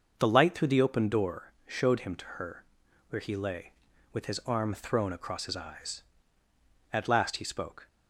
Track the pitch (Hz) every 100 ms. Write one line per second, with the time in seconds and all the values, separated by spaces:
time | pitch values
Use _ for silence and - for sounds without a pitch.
0 | _ _ 117 120 170 - 151 135 131 117
1 | 107 110 92 82 - _ - - 127 120
2 | 101 87 - - 87 - _ _ _ _
3 | _ 110 - 101 98 87 - _ _ _
4 | _ 113 - 104 - 117 110 101 - 120
5 | 101 87 - 90 - 92 80 76 - -
6 | _ _ _ _ _ _ _ _ _ 110
7 | 107 117 98 - - - 85 - - _